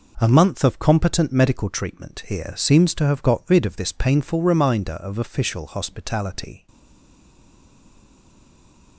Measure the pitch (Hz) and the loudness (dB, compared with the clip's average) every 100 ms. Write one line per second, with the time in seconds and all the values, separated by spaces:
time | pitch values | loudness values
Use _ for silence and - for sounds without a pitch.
0 | _ - 117 135 185 135 131 - - 156 | _ -2 4 6 4 2 -2 2 2 2
1 | 170 - 165 127 127 123 101 - 92 - | 2 0 0 2 2 0 -6 -6 -8 -10
2 | 82 - - 92 78 - - 147 175 - | -18 -18 -10 -8 -8 -8 2 4 4 0
3 | 147 143 - 120 - 180 107 - 90 - | -2 0 0 0 2 2 2 -6 -10 -2
4 | 131 143 - 165 175 165 139 113 87 82 | 0 0 0 -2 2 2 2 0 -4 -8
5 | 98 104 117 - 120 90 76 101 - - | -8 -8 -6 -4 -4 -6 -10 -10 -10 -12
6 | - 110 98 - - - _ _ _ _ | -8 -6 -6 -8 -14 -16 _ _ _ _
7 | _ _ _ _ _ _ _ _ _ - | _ _ _ _ _ _ _ _ _ -20
8 | _ _ _ _ _ _ _ _ _ | _ _ _ _ _ _ _ _ _